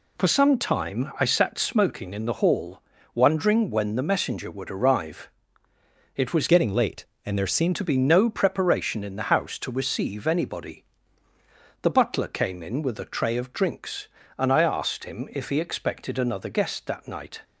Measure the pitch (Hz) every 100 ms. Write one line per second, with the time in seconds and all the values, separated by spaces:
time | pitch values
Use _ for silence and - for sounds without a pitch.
0 | _ - 180 - 285 262 - 113 82 104
1 | 147 - 127 - - - - - 185 -
2 | 90 101 110 - 190 113 85 95 _ _
3 | _ - 131 156 202 220 190 110 107 113
4 | 156 196 - 101 95 87 92 95 127 120
5 | 80 71 - _ _ _ _ _ _ _
6 | _ - 127 165 - 170 120 101 110 -
7 | - _ 107 101 98 - 170 175 170 131
8 | 131 170 226 - 190 - 185 117 - 110
9 | 101 98 - 156 73 - - 123 135 -
10 | 143 104 135 175 135 87 82 80 _ _
11 | _ _ _ _ _ _ - _ 170 254
12 | - - 101 - 101 90 82 127 143 113
13 | - - 120 117 127 - 185 - - -
14 | - _ - - 131 139 165 82 - -
15 | - 92 147 143 - 139 170 - - -
16 | - 120 123 101 107 156 185 - - 101
17 | - 87 73 - _ _